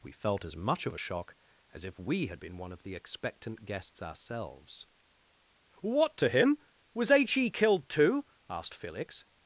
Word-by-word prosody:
We - - -15
felt 100 -2 -2
as 80 -2 -9
much 85 - -1
of - - -3
a - - -7
shock 85 0 -6 0.4
as 80 - -11
if 95 0 -11
we 155 - -1
had - - -11
been 90 - -13
one 90 0 -11
of 90 0 -17
the 95 -1 -10
expectant 110 +4 -8
guests 100 -3 -8
ourselves. 115 -5 -9 1.0
"What 295 +10 +2
to - - +5
him? 290 +4 +5 0.3
Was 240 +3 +2
H 275 -4 +8
E 250 -3 +3
killed 210 -3 +3
too?" 265 - +5 0.2
asked - - -7
Felix. - - -9
115 Hz, 180 wpm, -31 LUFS, -, 1.0 s, H